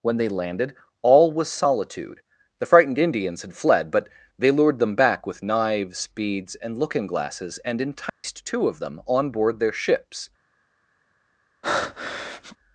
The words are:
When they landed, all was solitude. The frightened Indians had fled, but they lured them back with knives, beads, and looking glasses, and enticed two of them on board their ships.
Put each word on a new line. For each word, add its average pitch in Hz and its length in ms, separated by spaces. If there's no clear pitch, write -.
When 117 140
they 113 120
landed, 92 440
all 147 280
was 151 160
solitude. - 720
The - 80
frightened 143 320
Indians 98 460
had 90 100
fled, 82 380
but 104 180
they 127 140
lured 143 300
them 107 160
back 117 320
with - 160
knives, 107 720
beads, 101 400
and 113 220
looking 135 300
glasses, 82 580
and 117 160
enticed - 680
two 233 220
of 92 140
them 76 280
on 131 220
board 110 300
their 110 120
ships. - 560